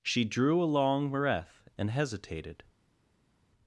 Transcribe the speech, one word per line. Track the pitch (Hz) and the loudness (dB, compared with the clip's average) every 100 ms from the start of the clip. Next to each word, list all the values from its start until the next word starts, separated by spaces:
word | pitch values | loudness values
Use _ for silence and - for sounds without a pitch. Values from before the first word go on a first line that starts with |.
She | - 123 | 0 0
drew | 110 120 135 170 | 0 2 2 4
a | 170 | 2
long | 147 135 139 143 | 2 2 2 0
breath | 139 143 92 80 - - - | -2 0 -2 -4 -20 -20 -4
and | 104 | -2
hesitated. | 123 143 101 - 80 80 - - _ _ _ _ _ _ _ _ _ | 0 -2 -4 -8 -10 -10 -16 -20 _ _ _ _ _ _ _ _ _